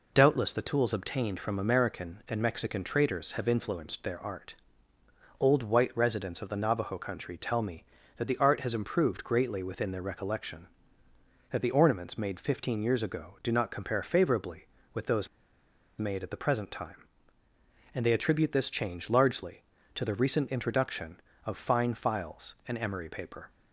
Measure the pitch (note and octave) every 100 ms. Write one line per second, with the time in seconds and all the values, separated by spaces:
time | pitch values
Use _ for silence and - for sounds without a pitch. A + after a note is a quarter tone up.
0 | _ - C#3 - G#2 - - C#3+ A#2+ G2+
1 | - C3+ A2 F#2 - G2 G2+ B2 A#2+ -
2 | F2 G2+ - A2 A2+ - A2 G2 F#2 C#3+
3 | D3 F2+ - - G#2+ A#2+ - F2+ D#2 -
4 | G#2 F2+ G#2 F#2 - - _ _ _ _
5 | _ _ - _ C3+ C#3 G#2+ A#2 B2 -
6 | A#2+ A2 F#2 F2 G2 G2+ G#2+ A2+ G#2+ F#2+
7 | - E2+ - F2 - A#2+ G#2 E2 _ _
8 | - - A#2 B2+ C#3 D3 B2+ A2+ G2+ -
9 | C#3 F#2 - A#2+ B2+ G2+ F#2 F#2 G2+ F#2
10 | F#2 F#2+ G2 G#2+ - E2 F2 _ _ _
11 | _ - _ _ _ A#2 A#2+ C#3 D#3+ G2
12 | F2 - G2+ F2+ - C3+ - A2 A2 B2+
13 | G#2 - - - - A#2 A2+ - F#2+ G#2+
14 | - F3 F3 A#2 F2+ D#2+ - _ _ A2
15 | - A2+ F#2+ _ _ _ _ _ _ -
16 | G#2+ F#2+ F2+ - - B2 G2+ - D#2+ -
17 | - _ _ _ _ _ _ _ - C3
18 | A#2 A2+ - D#3 D3+ C#3 - - G#2 F2
19 | - A#2+ C3+ - E2+ - _ _ _ -
20 | - G2+ C3 D#3+ C3+ B2+ A#2+ A#2+ C3 -
21 | D#2+ F2 _ _ - - - A#2+ A#2+ A2+
22 | A#2+ G#2+ E2 - - - - A#2 A2 G2
23 | D#2+ - F2 - - _ _